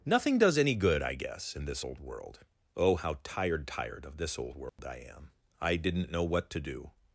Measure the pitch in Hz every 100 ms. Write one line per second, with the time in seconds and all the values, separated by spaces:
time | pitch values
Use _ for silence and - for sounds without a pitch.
0 | - 240 302 254 208 151 143 117 92 76
1 | 65 65 65 - - - 71 67 64 69
2 | 67 57 50 - - _ _ - 92 87
3 | 82 76 - - 92 80 67 - 58 58
4 | 78 76 82 - 62 67 62 - 67 62
5 | 53 50 71 _ _ _ 85 87 82 85
6 | 85 85 85 85 - - 69 64 65 _
7 | _